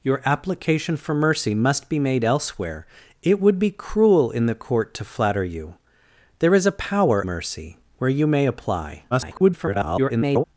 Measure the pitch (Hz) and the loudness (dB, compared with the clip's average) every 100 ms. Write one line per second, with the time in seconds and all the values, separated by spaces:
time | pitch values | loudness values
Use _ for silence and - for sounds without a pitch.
0 | 135 135 135 143 190 180 - 156 - 156 | -2 -2 0 -2 -4 -6 -2 -2 -2 -6
1 | - 147 156 151 110 107 127 139 - 156 | -4 0 0 0 -2 0 0 0 -4 -2
2 | 135 131 113 120 - - 87 78 - - | 0 0 0 0 -2 -8 -8 -8 -16 -20
3 | - _ 170 196 196 185 208 - - 208 | -20 _ 0 4 4 4 -2 -2 -6 2
4 | 220 175 117 123 117 110 - 120 107 - | 4 6 4 0 0 -2 -2 -2 -2 -8
5 | 107 - 107 101 90 82 78 87 _ _ | -12 -2 0 0 -4 -6 -12 -18 _ _
6 | _ _ _ _ 165 190 190 - - 202 | _ _ _ _ 2 4 2 -2 -4 0
7 | 175 101 92 85 - - 85 - _ _ | 2 2 0 -6 -8 -12 -14 -18 _ _
8 | 131 139 151 143 139 - - 90 78 80 | -2 0 0 2 0 -2 -6 -6 -6 -14
9 | _ 123 - - 190 175 - 196 - - | _ -4 -4 2 2 2 -4 -4 -2 -2
10 | 135 117 143 139 - | 0 0 0 0 -2